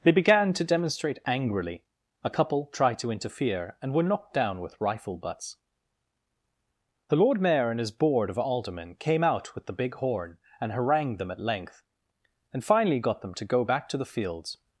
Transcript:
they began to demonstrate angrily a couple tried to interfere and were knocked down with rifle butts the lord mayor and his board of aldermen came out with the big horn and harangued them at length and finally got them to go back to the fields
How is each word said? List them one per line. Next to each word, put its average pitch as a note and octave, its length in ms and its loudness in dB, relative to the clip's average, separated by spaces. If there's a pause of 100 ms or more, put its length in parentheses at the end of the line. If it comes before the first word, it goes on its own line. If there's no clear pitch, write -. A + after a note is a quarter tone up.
they E3+ 80 8
began G3 420 4
to F3+ 100 -2
demonstrate E3 600 0
angrily G#2 580 -2 (400)
a A#2+ 60 -2
couple D3 420 0
tried B2 280 2
to A#2+ 120 -4
interfere G2+ 720 -4
and C3+ 120 -4
were D#3+ 100 2
knocked G3 300 -4
down G2+ 280 -2
with E2+ 180 -10
rifle G#2 380 -2
butts - 400 -10 (1500)
the D3 60 4
lord G#3 260 4
mayor D3 300 4
and A#2 80 -2
his A2 120 -2
board B2+ 380 2
of F#2 80 -4
aldermen F#2 580 -4
came D#3+ 280 0
out C3+ 300 0
with - 120 -12
the G#2 80 -8
big B2+ 220 -4
horn F#2 420 -4 (220)
and A2 120 -4
harangued B2+ 480 0
them F#2 120 -4
at F#2 80 -8
length G2+ 440 -6 (680)
and C3+ 100 -6
finally G#3+ 360 4
got A2+ 220 -2
them F#2 120 -10
to A2 120 -10
go B2 180 2
back C3 260 -2
to - 80 -6
the C3 80 -4
fields E2+ 520 -6 (240)